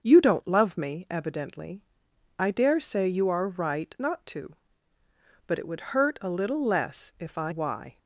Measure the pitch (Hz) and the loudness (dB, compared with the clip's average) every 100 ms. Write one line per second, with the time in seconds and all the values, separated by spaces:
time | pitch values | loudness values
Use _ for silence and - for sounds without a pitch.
0 | 226 330 285 170 - 190 214 - 143 156 | 10 8 8 2 2 2 2 0 -6 -6
1 | 190 170 156 147 139 - 160 196 _ _ | -6 -6 -4 -6 -8 -10 -12 -14 _ _
2 | _ _ _ - 190 196 262 320 - 208 | _ _ _ -2 -2 2 2 2 0 -2
3 | 190 185 190 175 190 180 165 147 165 - | 0 0 0 0 -2 -4 -4 -4 -6 -6
4 | 277 359 - 156 - - _ _ _ _ | -6 -6 -10 -12 -14 -20 _ _ _ _
5 | _ _ _ _ - 170 156 165 - 262 | _ _ _ _ -6 -4 -4 -10 -4 0
6 | 285 - 185 175 202 302 254 180 135 - | 0 -2 -6 -4 -2 -2 0 0 -2 -8
7 | - _ 165 - 156 160 151 107 131 _ | -16 _ -10 -6 -6 -4 -4 -6 -10 _